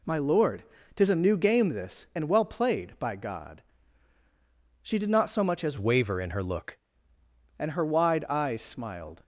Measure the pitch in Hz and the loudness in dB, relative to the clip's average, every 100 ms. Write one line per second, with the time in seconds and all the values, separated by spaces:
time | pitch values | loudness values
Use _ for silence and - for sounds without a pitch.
0 | - 160 143 180 190 98 - - _ - | -2 -2 2 4 4 0 -12 -20 _ 2
1 | 196 170 180 208 202 233 208 107 92 - | 2 6 4 4 4 4 2 -2 -8 -12
2 | - 165 151 208 208 - 247 139 87 - | -10 -6 0 2 0 -2 -2 -2 -6 -6
3 | 120 98 107 87 76 78 _ _ _ _ | -6 -6 -8 -8 -12 -18 _ _ _ _
4 | _ _ _ _ _ _ _ _ - 214 | _ _ _ _ _ _ _ _ -4 -2
5 | 208 220 220 - 190 175 156 135 104 127 | 2 2 2 0 0 0 -4 -2 2 2
6 | 104 92 92 98 92 85 - - _ _ | 2 -2 -2 -4 -2 -4 -6 -18 _ _
7 | _ _ _ _ _ - 151 147 156 156 | _ _ _ _ _ -8 -6 -2 0 2
8 | 170 160 - 147 147 113 - - 113 90 | 2 0 0 -2 -2 -4 -8 -10 -8 -8
9 | 78 82 | -12 -14